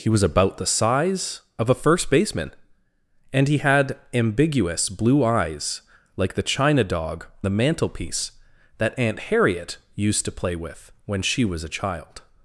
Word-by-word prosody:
"He - - -1
was 110 -2 +4
about 95 +2 +3
the 95 - -6
size 140 - +1 0.2
of 115 +2 -1
a 130 - +6
first 150 +7 +2
baseman; 215 - +2 0.8
and 135 +1 +3
he 145 0 +2
had 140 -1 +3 0.2
ambiguous 115 - +2
blue 115 +9 +3
eyes 95 -11 -1 0.3
like - - -1
the - - -2
china 135 -2 +3
dog 80 -4 -6 0.2
the 100 +1 0
mantelpiece 145 +9 -1 0.4
that - - -2
Aunt 110 -4 0
Harriet 90 - 0 0.2
used 105 0 +1
to - - -5
play 90 -2 -4
with 85 -1 -12
when 100 -2 -3
she 125 +5 +2
was 85 -3 -6
a 80 - -10
child. - - -6
115 Hz, 160 wpm, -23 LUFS, 95-140 Hz, 0.8 s, a